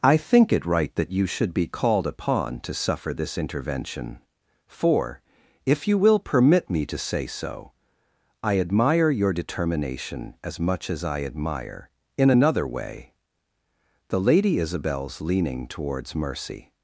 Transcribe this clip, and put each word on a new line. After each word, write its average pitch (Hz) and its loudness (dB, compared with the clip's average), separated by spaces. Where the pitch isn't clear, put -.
I 143 6
think 240 6
it 82 2
right 82 0
that - 0
you 92 2
should 92 -2
be 87 0
called 104 0
upon 71 -2
to - -8
suffer - -4
this 78 -4
intervention, 67 -6
for, 92 0
if 143 0
you 202 2
will 214 6
permit 147 4
me 76 0
to 80 -6
say 71 -4
so, 53 -10
I 101 0
admire 123 2
your 101 0
determination 76 -4
as 82 -8
much 90 -2
as 80 -4
I 73 -4
admire, 65 -6
in 135 4
another 127 4
way, 57 -8
the 95 -2
Lady 131 4
Isabel's 73 -4
leaning 76 0
towards 69 -6
mercy. 67 -6